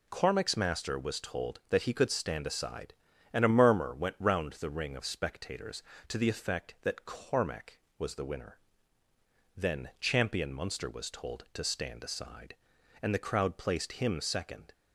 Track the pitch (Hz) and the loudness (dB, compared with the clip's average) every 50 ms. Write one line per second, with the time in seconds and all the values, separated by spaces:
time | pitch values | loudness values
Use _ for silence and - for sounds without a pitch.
0 | _ _ - - - 185 196 196 185 - - 113 98 90 82 - - - 69 67 | _ _ -2 2 4 4 4 4 2 2 0 2 2 2 0 -2 -2 -4 -4 -2
1 | 67 73 71 - - - - 65 62 62 - - _ _ 95 95 - 127 120 - | -2 -4 -6 -6 -8 -6 -4 -2 -2 -4 -6 -10 _ _ 2 2 2 2 4 4
2 | 135 117 - - - - 80 78 71 - - - - 62 - 117 101 - - _ | 4 4 4 -4 -2 -2 -2 -2 -2 -4 -4 -4 -6 -6 -8 -10 -14 -14 -20 _
3 | _ _ _ _ _ _ - 113 117 113 113 120 123 120 110 92 71 62 62 67 | _ _ _ _ _ _ 2 4 4 6 8 10 10 10 8 6 2 -4 -4 -2
4 | 85 92 - _ 92 104 98 87 78 73 - - - 76 71 80 78 71 69 65 | -2 -2 -2 _ 2 2 4 4 0 -4 -6 -6 -6 -4 -4 -4 -4 -4 -6 -8
5 | - - - _ 95 87 - - - - 65 - - 110 - - - - - - | -8 -8 -4 _ -4 -4 -4 -8 -12 -10 -10 -10 -10 -10 -12 -12 -14 -16 -20 -20
6 | - - - 110 117 113 107 - - - 92 90 - - - _ _ 104 - - | -12 -6 -2 2 2 2 2 0 -2 -2 -2 -2 -4 -10 -20 _ _ -2 -2 -2
7 | _ - - - - - - 131 107 76 60 55 - - - _ _ _ _ _ | _ -14 -14 -14 -6 0 2 2 2 2 -2 -8 -14 -18 -20 _ _ _ _ _
8 | 80 69 - - 69 67 73 65 57 - - _ _ _ _ _ _ _ _ _ | -4 -4 -4 -6 -4 -4 -4 -6 -8 -14 -18 _ _ _ _ _ _ _ _ _
9 | _ _ _ _ _ _ _ _ _ _ _ 95 98 92 78 69 64 67 - _ | _ _ _ _ _ _ _ _ _ _ _ 0 0 0 0 0 -6 -10 -10 _
10 | - - - 127 117 110 - 92 76 69 67 65 85 98 - - - 64 57 60 | -2 2 4 4 4 4 2 -2 -2 -2 -2 -4 -4 -4 -4 -4 -6 -6 -6 -8
11 | - - - - - 62 60 - - _ _ - - - - - 76 65 58 57 | -10 -10 -10 -6 -6 -6 -6 -8 -12 _ _ -6 -4 -4 -4 -4 -6 -8 -8 -10
12 | 62 - - - - - 57 55 - - - _ _ _ _ _ _ _ _ - | -10 -8 -8 -8 -8 -10 -12 -16 -16 -18 -20 _ _ _ _ _ _ _ _ -4
13 | - 107 104 98 - - - 104 98 95 - - - 104 90 82 - - - - | 0 0 0 0 0 0 2 4 2 2 0 -2 0 0 0 0 -2 -6 -4 -2
14 | 131 120 92 76 - - - 98 85 - - - - - _ _ _ _ | 0 0 0 0 -2 -2 -4 -4 -4 -8 -14 -14 -16 -20 _ _ _ _